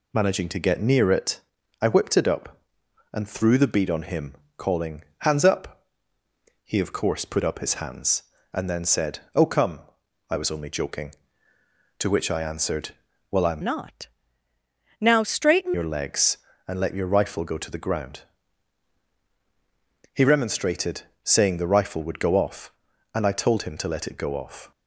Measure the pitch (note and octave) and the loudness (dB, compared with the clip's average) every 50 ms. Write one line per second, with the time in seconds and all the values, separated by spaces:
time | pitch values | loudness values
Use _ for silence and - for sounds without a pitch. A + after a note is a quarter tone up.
0 | _ _ - A2+ G2+ G2 F#2+ - F2+ E2+ - F#2+ - F#2+ F2 - G2+ A#2+ C3+ C3 | _ _ 0 2 2 2 2 0 -4 -4 -4 0 2 2 2 2 2 2 4 4
1 | A2 F#2 F#2+ E2 - - - - _ _ _ _ _ _ _ _ A2+ A2+ G#2+ F#3 | 6 4 4 2 2 -4 -8 -8 _ _ _ _ _ _ _ _ 0 4 4 4
2 | G#3+ - - F3+ C3 G2 E2+ - - - - _ _ _ _ _ _ _ _ _ | 2 4 2 2 2 2 0 -2 -4 -16 -20 _ _ _ _ _ _ _ _ _
3 | _ _ - G#2 G#2 G2+ - - A2 A2+ A#2+ C3+ C#3 A#2+ G2 G#2 F#2+ E2+ E2+ D#2+ | _ _ -6 -6 -6 -6 -4 2 4 4 6 6 4 2 2 0 2 2 0 -2
4 | D2+ - F2+ D#2+ D2 C#2+ C#2+ - _ _ _ - - G2+ F2+ E2 E2 D#2+ D#2 D2+ | -2 -4 -6 -6 -6 -8 -14 -18 _ _ _ -6 -4 -2 -2 -2 -4 -6 -8 -12
5 | - _ _ _ - D#3 D3 C#3+ D#3 F#3 - - - - - _ _ _ _ _ | -16 _ _ _ 0 0 2 6 6 4 4 4 -6 -18 -20 _ _ _ _ _
6 | _ _ _ _ _ _ _ _ _ _ _ _ _ _ - G2+ F2+ - - - | _ _ _ _ _ _ _ _ _ _ _ _ _ _ 0 0 0 -2 -4 -2
7 | - G2 D#2+ - - - - - F2 E2 - - - - - - D#2+ C2+ B1+ C2 | 0 0 0 -2 -6 -2 -2 0 0 0 -4 -4 -6 -6 -4 -4 -6 -10 -10 -6
8 | B1+ - - - _ _ _ _ _ _ - G2 F#2+ F2+ F2 F2 F2 E2+ - F2+ | -4 -4 -4 -4 _ _ _ _ _ _ -6 -6 -4 -2 -4 -4 -2 -2 0 0
9 | D#2+ D2+ - - - _ _ C#3 D#3+ D#3+ - D#3 B2+ F#2 D#2+ C#2 - _ _ _ | 0 -4 -6 -10 -18 _ _ 2 2 4 4 0 0 0 -4 -10 -18 _ _ _
10 | _ _ _ _ _ _ E2 D2+ D#2 - D#2 D2+ D2 D2 - - D#2 C#2+ - - | _ _ _ _ _ _ -4 -4 -4 -4 -6 -6 -8 -8 -4 -4 -6 -4 -4 -8
11 | D2 D2+ - _ _ _ _ _ _ _ _ _ _ _ _ _ _ _ _ _ | -10 -10 -12 _ _ _ _ _ _ _ _ _ _ _ _ _ _ _ _ _
12 | - G2 G2 F2 - - E2+ E2 D#2+ D#2+ D#2+ D#2+ - - E2 D2+ D2+ - - _ | 0 0 0 0 0 -2 -4 -2 -2 -4 -4 -6 -4 -4 -4 -6 -6 -10 -16 _
13 | _ _ _ _ _ _ - F#2+ F2 E2+ D#2+ D#2 - D#4 D#4 D4 - - _ _ | _ _ _ _ _ _ 0 2 2 2 0 -2 -4 -4 -4 -6 -8 -14 _ _
14 | - _ _ _ _ _ _ _ _ _ _ _ _ _ _ _ _ _ _ _ | -20 _ _ _ _ _ _ _ _ _ _ _ _ _ _ _ _ _ _ _
15 | G#3+ A3+ A#3 A3+ A3 - - - - D4+ D#4+ F#4+ - F4+ F4+ F3 - D#2+ - - | 4 4 4 4 2 0 -4 2 4 4 4 4 2 0 -2 -2 -2 -2 -2 -4
16 | - - - - - - - _ _ _ _ _ _ - F#2 F#2 F#2 E2+ - F#2+ | -4 -4 -2 0 0 0 0 _ _ _ _ _ _ -8 -4 -2 -2 -2 -2 -4
17 | F#2+ F#2 G2 G2+ G#2 - - E2+ E2+ E2 E2 D#2 - - - E2+ - F#2+ F2+ D#2 | -2 2 2 2 2 2 -2 -8 -6 -4 -6 -8 -6 -8 -10 -6 -2 -2 -2 -2
18 | C#2 B1+ D2 - - _ _ _ _ _ _ _ _ _ _ _ _ _ _ _ | -4 -10 -14 -20 -20 _ _ _ _ _ _ _ _ _ _ _ _ _ _ _
19 | _ _ _ _ _ _ _ _ _ _ _ _ _ _ _ _ _ _ _ _ | _ _ _ _ _ _ _ _ _ _ _ _ _ _ _ _ _ _ _ _
20 | _ _ _ - C3+ B2+ D3+ D3 B2+ G#2+ - - - F#2 F2 - - F2 E2 - | _ _ _ 2 4 4 6 4 2 -4 -4 -2 -2 -2 -2 -2 -4 -6 -6 -6
21 | - _ _ _ _ - - A#2 G#2 F#2+ F2+ E2+ F2 F2 G2 G#2 G2 - - D#2+ | -14 _ _ _ _ 0 4 4 4 4 2 0 0 4 4 4 4 2 -6 -6
22 | D2+ D#2+ D#2+ - - E2+ F2+ G2 E2 D2+ - - - - _ _ _ _ _ _ | -6 -6 -6 -2 0 2 4 2 2 0 -6 -16 -20 -20 _ _ _ _ _ _
23 | _ _ - A2+ G#2+ G2+ G2 - - B2 A#2 G#2+ - F2+ D#2 - - F2+ D#2+ D#2 | _ _ -4 0 0 0 0 0 0 0 0 0 -2 -6 -8 -6 -6 -4 -4 -4
24 | - - C#2+ - E2 D2 C#2+ C#2 C2 - - - - - _ _ _ | -6 -8 -8 -6 -6 -4 -4 -6 -8 -10 -14 -18 -20 -20 _ _ _